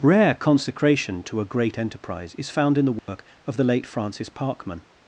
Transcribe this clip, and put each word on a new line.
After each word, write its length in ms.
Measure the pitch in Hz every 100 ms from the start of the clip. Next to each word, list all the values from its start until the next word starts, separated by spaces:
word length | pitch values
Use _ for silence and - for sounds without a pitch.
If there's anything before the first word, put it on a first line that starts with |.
Rare 300 | 139 196 190
consecration 880 | 120 - 143 - - 147 143 - 92
to 180 | 87 107
a 60 |
great 320 | 101 120 117 113
enterprise 560 | 110 - - 87 87
is 160 | - 139
found 260 | - 143
in 100 | 143
the 60 | 135
work 320 | 110 - 95 _ _ -
of 100 | 117
the 80 |
late 200 | 127 123
Francis 440 | - - 104 - 113
Parkman. 540 | - 135 - - 85 _ _